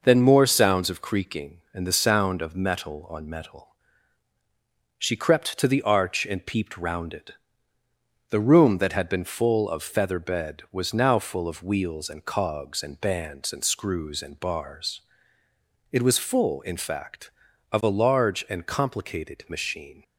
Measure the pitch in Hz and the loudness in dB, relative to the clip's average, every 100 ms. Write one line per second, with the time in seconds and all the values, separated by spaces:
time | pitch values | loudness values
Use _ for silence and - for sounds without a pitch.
0 | - 123 123 139 135 - 101 92 90 90 | 8 8 10 8 6 6 6 6 0 -6
1 | - 101 90 78 71 85 _ 95 90 87 | -2 -2 -2 -8 -10 -16 _ -8 -2 0
2 | 117 104 98 92 80 90 95 87 76 76 | 4 4 2 -2 -6 -4 -2 -2 -6 -12
3 | - 80 76 80 - 71 - _ _ _ | -12 -12 -10 -12 -12 -20 -20 _ _ _
4 | _ _ _ _ _ _ _ _ _ _ | _ _ _ _ _ _ _ _ _ _
5 | - 113 - 160 - - 135 135 113 104 | -4 -2 2 2 2 -2 0 2 2 2
6 | 92 - - 95 - 113 101 - 85 85 | 2 -2 -4 -6 -4 -4 -4 -6 -4 -4
7 | 82 78 - - _ _ _ _ _ _ | -6 -12 -18 -20 _ _ _ _ _ _
8 | _ _ _ 107 110 165 143 92 95 98 | _ _ _ 0 6 8 8 4 0 0
9 | 87 92 90 - 117 110 101 82 - - | -2 -2 -4 -2 0 2 0 -4 -2 -2
10 | 95 92 82 87 78 73 - 95 87 110 | 0 -2 -4 -4 -4 -12 -10 -6 -4 0
11 | 131 117 - 92 85 80 90 101 87 78 | 2 2 0 -6 -6 -6 -4 -2 -2 -6
12 | - 78 - - 90 76 69 - 73 71 | -10 -12 -6 -4 -2 -6 -10 -10 -10 -6
13 | 104 90 78 69 - 71 - - 101 87 | -4 -4 -6 -10 -10 -6 -6 -4 -4 -4
14 | 76 73 71 73 90 85 69 71 - - | -6 -10 -12 -8 -4 -4 -6 -10 -12 -12
15 | _ _ _ _ _ _ _ _ _ 127 | _ _ _ _ _ _ _ _ _ 0
16 | 123 - - 254 156 69 - 87 - 73 | 2 2 0 0 0 -4 -8 -8 -6 -8
17 | - - - _ _ _ _ 107 110 98 | -8 -20 -20 _ _ _ _ -2 0 2
18 | 120 135 113 90 - 92 - - 135 107 | 4 4 2 -2 -6 -8 -4 -2 -2 -4
19 | - 85 78 - - 82 - - 69 - | -8 -10 -10 -16 -12 -8 -8 -8 -12 -20
20 | _ | _